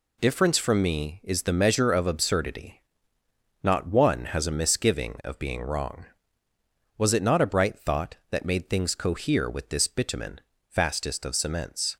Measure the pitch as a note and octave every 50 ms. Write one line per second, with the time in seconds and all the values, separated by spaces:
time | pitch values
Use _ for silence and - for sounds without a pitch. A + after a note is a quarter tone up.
0 | _ _ _ _ - B2 - - F#3+ F3 D#3+ - - - A2 G2+ F#2+ F2 D#2 D2+
1 | D2 D2+ D#2 F#2+ - - F#2 F2 - - F2 F2 G2 A2 - - B2+ B2 F2 F2+
2 | F2 F2+ E2 D2 - - G2+ E2+ D2 B1+ B1 - - - - _ _ _ _ _
3 | _ _ _ _ _ _ _ _ _ _ _ _ - G2 F#2+ - - F2 F#2+ A#2+
4 | C#3+ B2+ C#2+ A#1 B1+ - - D#2+ D#2 E2+ D2+ D2+ D#2+ - - - - A#2 F2+ C#2
5 | B1 A1 A1 - - - C2 _ C#2+ C2+ B1 B1 A#1+ C2+ D2 D2 C#2 - - -
6 | F2 - _ _ _ _ _ _ _ _ _ _ _ _ _ _ _ _ _ -
7 | A2 G#2 G#2+ A2 F2+ A2 C3+ F3 D3 G#2 G2 F#2+ F#2+ G#2 - - - - D2 D2
8 | E2+ - - _ _ _ - D2+ - E2+ F#2 F2+ E2+ _ G#2 F#2+ F#2 E2+ - -
9 | - F#2 E2+ - - - D3+ G#2+ C2 A#1+ A#1 C2+ - _ - D2 - - _ -
10 | B2 - - B1+ G#1+ G1+ G1+ - _ _ _ _ _ _ - - E2+ D2+ - -
11 | - D2 C2+ - - C#2 - - - D2+ D#2+ E2+ C2 G1+ - - - - -